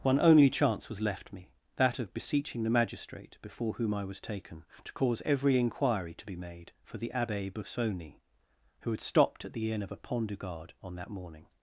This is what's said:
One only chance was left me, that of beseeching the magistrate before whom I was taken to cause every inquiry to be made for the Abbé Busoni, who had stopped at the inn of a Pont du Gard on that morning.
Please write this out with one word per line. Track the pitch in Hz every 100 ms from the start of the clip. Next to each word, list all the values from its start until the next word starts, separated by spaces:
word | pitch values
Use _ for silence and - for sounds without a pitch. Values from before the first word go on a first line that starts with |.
One | 135 139
only | 170 156 139
chance | - 139 104 -
was | 101
left | 107 95 -
me, | 92 92 _ _
that | - 131 120
of | 107
beseeching | - - 147 143 120
the | 113
magistrate | 120 117 110 - 98 101 -
before | 107 - 113
whom | 101 113
I | 104
was | 98 98
taken | - 104 - 82 - -
to | -
cause | - 131 113
every | - 139 139 127
inquiry | 120 - 135 104 87
to | 85
be | -
made | 87 87 87 85 _
for | - 104
the | 117
Abbé | 127 113 104 98
Busoni, | 107 - - 113 92 78 78 _ _ _ _ _ _
who | 123
had | 113
stopped | - 165 139 -
at | 147
the | 123 110
inn | 110
of | 98
a | 98
Pont | - 120 110
du | 101
Gard | 92 82 82 -
on | 95
that | 90 87
morning. | 98 90 78 - _